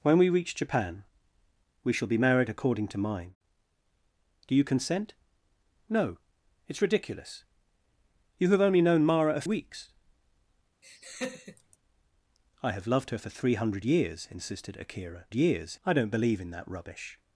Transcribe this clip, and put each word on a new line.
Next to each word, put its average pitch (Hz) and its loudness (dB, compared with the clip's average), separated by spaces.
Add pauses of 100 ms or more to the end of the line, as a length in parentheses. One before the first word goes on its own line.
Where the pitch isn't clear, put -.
When 151 6
we 180 6
reach 175 0
Japan 98 -2 (800)
we 123 0
shall 113 -2
be 113 0
married 127 4
according 107 -2
to - -8
mine. 98 -6 (1120)
Do 131 0
you 139 6
consent?" 160 -2 (760)
"No! 175 0 (500)
It's - -6
ridiculous! - -2 (960)
You 180 4
have 196 6
only 190 6
known 170 6
Mara 156 4
a 143 -4
weeks." - -6 (2750)
"I 123 -2
have 95 -8
loved 131 0
her 113 -6
for - -10
three 123 0
hundred 104 -2
years!" 110 -2
insisted 95 -12
Akira, 87 -12
years. 110 0
"I 185 0
don't 113 2
believe 113 2
in 87 -10
that 85 -12
rubbish." - -14 (180)